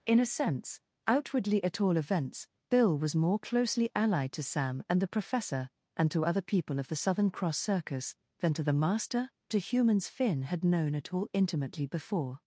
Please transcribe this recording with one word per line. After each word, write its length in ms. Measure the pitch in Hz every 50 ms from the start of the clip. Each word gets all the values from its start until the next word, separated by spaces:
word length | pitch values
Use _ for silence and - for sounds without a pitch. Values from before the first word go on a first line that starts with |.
| _
In 120 | - 233 233
a 60 | 247
sense, 560 | 240 - - 285 196 139 123 - - - - _ _ _ _ _
outwardly 560 | - 240 285 285 - - 262 190 208 190 - -
at 160 | 185 - -
all 160 | 202 190 175
events, 520 | 160 147 - 202 165 139 127 - - - _ _ _ _ _
Bill 260 | 247 247 240 196 156
was 180 | 143 151 151 151
more 220 | 160 160 170 196
closely 540 | 214 - - 233 240 247 233 - 240 233 226 _
allied 360 | 202 220 220 196 147 135 135
to 120 | - - 139
Sam 400 | - - 151 135 131 127 131 - -
and 100 | 180 180
the 80 | 190
Professor, 640 | 180 - 220 - - - 240 - - - 131 127 131 _ _ _ _ _
and 140 | - 160 156
to 160 | - 165 156
other 160 | 170 170 196
people 380 | 185 - 208 185 - - 143 139
of 80 | 131
the 80 | - 160
Southern 340 | - - 196 180 208 208 196
Cross 300 | - - 190 165 151
Circus, 580 | - - - 202 180 - - 143 131 - - - _ _ _ _
than 160 | _ - 165 147
to 100 | - 147
the 100 | 147 143
Master, 560 | 147 156 165 202 220 - - - 240 254 254 _ _ _ _
to 100 | - 202
humans 480 | - - - 247 247 226 214 202 -
Finn 360 | - - - 262 226 165 135
had 200 | 131 135 180 165
known 320 | 175 175 175 170 156 147 147
at 180 | 147 - -
all 160 | 180 180 202 -
intimately 540 | - 196 190 175 - 147 139 - - 156 143
before. 560 | 139 - 160 - - 208 175 139 127 127 139 _ _ _